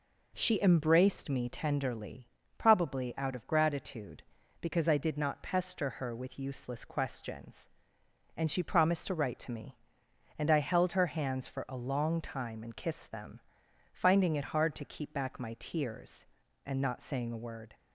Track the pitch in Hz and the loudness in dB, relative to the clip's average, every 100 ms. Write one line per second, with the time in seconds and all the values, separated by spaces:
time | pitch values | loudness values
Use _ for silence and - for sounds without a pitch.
0 | _ _ _ - - 220 196 170 156 165 | _ _ _ -2 0 4 6 6 6 6
1 | 196 - - 135 123 - 151 143 135 113 | 6 2 -4 -2 -2 -2 0 0 0 -4
2 | 98 123 - _ _ _ 226 202 165 135 | -8 -10 -16 _ _ _ 6 6 4 -2
3 | 123 - 135 127 - 156 156 143 - 120 | -4 -2 -4 -4 0 2 4 0 -6 -10
4 | 101 80 - _ _ _ 170 175 156 147 | -10 -14 -18 _ _ _ -2 0 2 2
5 | 135 143 147 - - 185 - - 139 - | 2 0 -2 -4 0 0 0 -4 -4 -4
6 | 123 117 131 - 135 139 - 120 - - | -6 -4 -8 -4 -6 -6 -8 -8 -4 -2
7 | 131 - - 73 - - - _ _ _ | -2 -4 -8 -8 -12 -16 -20 _ _ _
8 | _ _ _ - 160 - 170 185 160 170 | _ _ _ -2 0 0 2 2 4 0
9 | - 165 135 110 - 117 131 - _ _ | -2 0 0 -2 -8 -8 -8 -16 _ _
10 | _ _ _ - 151 151 135 175 180 185 | _ _ _ -2 4 4 4 4 4 2
11 | 170 165 139 131 - - - 127 123 139 | 0 0 -2 -2 -4 -8 -6 -6 -2 0
12 | 151 170 - 139 120 113 113 - 170 - | 2 0 -2 -6 -6 -6 -10 -4 -6 -6
13 | - 107 104 - _ _ _ _ _ - | -10 -10 -10 -14 _ _ _ _ _ 2
14 | 185 196 180 151 139 156 160 - 147 - | 4 6 4 0 0 0 0 -2 -12 -8
15 | 151 139 131 - 117 113 - 165 127 110 | -6 -4 -6 -6 -8 -8 -6 -2 -2 -4
16 | - - - _ _ _ - 135 135 - | -14 -18 -20 _ _ _ -4 -2 -2 -4
17 | - 131 120 117 117 113 110 - _ | -6 -4 -4 -6 -8 -10 -12 -20 _